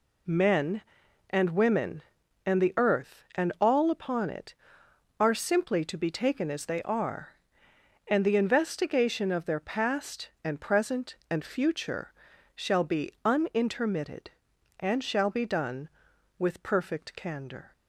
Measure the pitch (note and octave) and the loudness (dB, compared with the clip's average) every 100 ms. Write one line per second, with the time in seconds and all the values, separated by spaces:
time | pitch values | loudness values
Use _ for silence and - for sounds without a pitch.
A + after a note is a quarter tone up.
0 | _ _ - E3+ G3 F3+ D3 G#3+ _ _ | _ _ -2 4 4 4 2 -4 _ _
1 | _ _ _ F#3+ F3+ E3 A#3 G3 G2+ D#3 | _ _ _ 2 2 4 4 4 0 -8
2 | - _ _ _ - F#3+ F3+ - A#3+ C3 | -16 _ _ _ 0 2 2 2 2 2
3 | C3+ - _ - F3 - G#3+ C4+ E4 D#4+ | -2 -20 _ -4 -4 2 2 4 2 0
4 | - A#3+ F#3+ - - _ _ - _ _ | -4 -2 -2 -6 -14 _ _ -20 _ _
5 | _ _ G#3+ A3+ - F4+ F4+ F3+ D#3 E3 | _ _ 2 2 0 0 2 -2 -2 -2
6 | E3+ - B3 C#4+ D#3+ D3 - E3 - A3+ | -4 0 -2 0 -4 -4 -4 -6 -2 -2
7 | D#3+ - - _ _ _ _ _ _ _ | -2 -6 -14 _ _ _ _ _ _ _
8 | - G3+ G3+ G3+ G3 C4 E4 - F4 C4+ | 0 2 4 4 4 2 2 -4 -2 2
9 | A#3+ - G3 F3 E3+ D#3 - G#3+ A3+ C#4 | 0 0 0 0 -2 -4 -4 -2 -2 -2
10 | - - - _ D#3+ D3 - G#3 A3 B3+ | -8 -14 -16 _ -6 -6 2 2 2 -4
11 | B3 - _ E3 - - D4 E4 - B2+ | -6 -16 _ -4 -4 0 0 0 -6 -6
12 | - _ - - _ - - F#3 D#3+ D#3+ | -8 _ -20 -20 _ -12 0 0 2 -2
13 | C#3+ _ A3 C#4 D#4+ A#3 A#3 - A3+ F3+ | -2 _ 0 2 2 0 -2 -2 -2 -2
14 | D3 - - _ _ _ _ - F#3+ B3 | -4 -10 -16 _ _ _ _ -6 -2 -2
15 | - G#3+ G3+ A#3+ A#3 F3+ B2+ C3 D3+ _ | 0 0 0 0 -2 -2 -2 -6 -10 _
16 | _ _ _ _ F3+ - - F#3+ - D#3 | _ _ _ _ -2 -2 0 0 0 -8
17 | - - F3+ D3 C3 B2+ - _ | -8 -12 -8 -8 -10 -14 -16 _